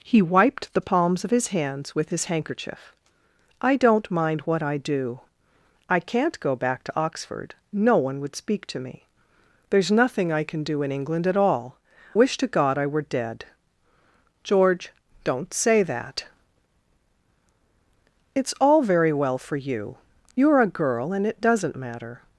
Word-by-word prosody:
He 230 -4 +5
wiped 190 +8 +3
the - - +1
palms 180 -2 +1
of 210 - -6
his 240 0 +3
hands 140 -7 -5
with 155 +1 -2
his 170 -1 -2
handkerchief. 160 -4 -7 0.7
'I 265 +2 +3
don't 225 -5 +4
mind 160 -3 -1
what 165 +2 -2
I 145 0 -2
do. 130 -4 -4 0.7
I 180 0 +4
can't 245 - -2
go 140 -3 -1
back 125 0 -3
to - - -4
Oxford; 160 +1 -6 0.2
no 215 +3 +4
one 135 +1 -1
would 140 0 -9
speak 205 -4 -4
to - - -7
me. 130 0 -13 0.6
There's 195 -1 +3
nothing 215 -6 +3
I 155 0 0
can 155 0 -6
do 150 -1 -3
in 140 -1 -3
England 160 +6 -3
at 185 +2 +1
all. 160 -11 +1 0.3
wish 240 +6 +4
to 265 - -1
God 145 - +1
I 145 0 0
were 155 +2 -2
dead.' 115 -6 -6 1.0
'George, 185 -2 +2 0.3
don't - - -3
say 225 -3 +4
that.' - - -6 2.1
'It's 270 -2 -1
all 295 +4 +7
very 170 - +3
well 140 -3 -1
for 150 +3 -7
you. 130 -3 -7 0.4
You're 280 +1 +6
a 215 -8 +2
girl, 140 +2 -2
and 195 +1 -1
it 220 - -4
doesn't 230 - +2
matter. 120 -1 -11
165 Hz, 160 wpm, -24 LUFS, 140-210 Hz, 2.1 s, all